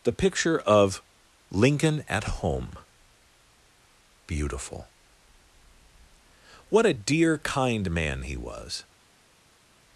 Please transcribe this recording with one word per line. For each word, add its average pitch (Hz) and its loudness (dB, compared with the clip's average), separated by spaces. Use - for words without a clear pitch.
The 120 2
picture 175 0
of 101 4
"Lincoln 143 2
at 101 -4
home" 65 -4
beautiful. 69 -6
What 220 4
a 175 4
dear, 160 2
kind 117 -2
man 76 -4
he 67 -8
was. 58 -12